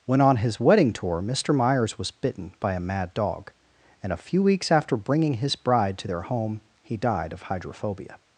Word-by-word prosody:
When 130 +2 +3
on 135 -1 +7
his 110 -1 -2
wedding 135 - +6
tour, 85 -3 -4
Mister 130 - 0
Myers 125 -3 +2
was 95 -1 -3
bitten - - -6
by 95 - -1
a 90 - -4
mad 90 0 -5
dog, - - -4 0.5
and - - -6
a - - -3
few 180 - -1
weeks 195 -3 +2
after 150 -4 +3
bringing 145 +7 +1
his 140 +7 -1
bride 115 -9 +1
to - - -8
their 85 -3 -4
home 110 -1 -4 0.2
he 115 - -7
died 100 -8 -2
of 90 - -14
hydrophobia." 95 +1 -8
115 Hz, 200 wpm, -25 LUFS, 95-135 Hz, 0.5 s, on